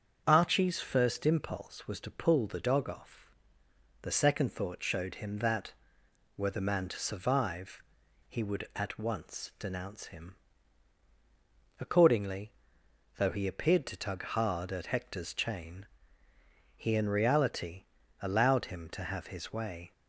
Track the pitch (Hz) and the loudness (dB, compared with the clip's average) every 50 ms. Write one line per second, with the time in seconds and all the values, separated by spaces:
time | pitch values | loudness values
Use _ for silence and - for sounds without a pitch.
0 | _ _ _ _ _ - 151 160 170 - - - 185 180 170 - - - - 131 | _ _ _ _ _ 6 6 6 6 4 2 2 2 2 0 -4 -8 2 4 4
1 | 123 120 - - - 151 165 151 - - 95 - - - - - - - 104 - | 4 4 2 2 2 2 2 2 0 -4 -6 -8 -8 -12 -16 -14 -8 -8 -8 -6
2 | - 101 - - - 170 165 139 110 101 - 87 - 123 131 143 123 - 87 - | -8 -10 -10 0 4 4 4 4 2 0 -4 -2 0 2 2 2 0 -2 -8 -10
3 | - - - - - - _ _ _ _ _ _ _ _ _ _ _ _ _ _ | -14 -20 -20 -20 -20 -20 _ _ _ _ _ _ _ _ _ _ _ _ _ _
4 | - 90 - - - 147 139 - 143 110 - - 104 90 90 - - - - 98 | -6 -4 0 4 4 4 4 4 0 -2 0 -2 -4 -4 -4 -6 -6 -4 -2 -2
5 | 90 92 - - 110 101 104 104 117 113 113 104 - - - _ _ _ _ _ | -2 -4 -6 -6 -6 -6 -4 0 2 2 0 0 -4 -10 -18 _ _ _ _ _
6 | _ _ _ _ _ _ _ - 101 98 - 104 95 101 101 95 92 90 - - | _ _ _ _ _ _ _ -2 -2 -2 0 0 0 0 0 0 -2 -4 -6 -8
7 | - - 107 90 - 127 135 139 120 92 85 87 95 - - - - _ _ _ | -6 -6 -6 -2 0 2 2 2 0 0 -4 -6 -10 -12 -16 -20 -20 _ _ _
8 | _ _ _ _ _ _ - 120 110 101 101 95 - - _ - 101 - - - | _ _ _ _ _ _ -4 -4 -2 -2 -2 -4 -4 -8 _ -6 -4 -4 -4 -4
9 | 110 117 110 85 - - - - - - _ _ - 98 92 90 92 98 107 - | -2 -2 -2 -2 -6 -12 -12 -12 -12 -14 _ _ -6 -6 -4 -4 -6 -8 -10 -12
10 | - - - 85 82 90 - _ _ _ _ _ _ _ _ _ _ _ _ _ | -14 -14 -14 -14 -14 -14 -16 _ _ _ _ _ _ _ _ _ _ _ _ _
11 | _ _ _ _ _ _ _ _ _ _ _ _ _ _ _ - - - - 175 | _ _ _ _ _ _ _ _ _ _ _ _ _ _ _ -12 -8 2 6 8
12 | 175 151 127 104 101 98 95 98 104 - _ _ _ _ _ _ _ _ _ _ | 8 8 8 4 0 -4 -4 -6 -8 -12 _ _ _ _ _ _ _ _ _ _
13 | _ _ _ - 104 92 - 101 98 95 - - - 156 180 175 131 - - - | _ _ _ 0 0 2 2 0 -2 -2 -4 0 2 4 4 4 2 -2 -10 -6
14 | - 104 95 90 - - - 113 113 104 90 85 90 90 95 90 - - - 123 | -6 -6 -4 -6 -6 -2 0 0 2 2 0 -2 -2 -4 -4 -6 -4 -2 -4 -4
15 | - - - 95 82 - - - - - 107 90 82 82 87 95 98 - - _ | -4 -6 -8 -8 -8 -6 -6 -4 -4 -4 -4 -6 -8 -10 -12 -14 -14 -16 -20 _
16 | - - - _ - - _ - _ - _ _ _ _ _ - - 117 110 110 | -20 -20 -20 _ -20 -20 _ -20 _ -20 _ _ _ _ _ -6 -2 0 2 2
17 | 107 104 101 104 107 120 143 151 143 117 - - - 85 85 92 - _ _ _ | 2 2 2 2 4 4 4 4 4 2 0 -4 -8 -8 -10 -14 -16 _ _ _
18 | _ _ - _ - 98 98 107 120 131 135 123 - - 92 87 82 82 - - | _ _ -14 _ -4 0 2 4 4 6 4 2 0 -4 -8 -10 -10 -10 -8 -8
19 | 92 - 98 95 - - 95 87 - - - 113 110 104 87 85 87 - _ _ | -6 -4 -4 -6 -6 -8 -10 -10 -8 -8 -6 -6 -6 -6 -8 -10 -12 -16 _ _
20 | _ | _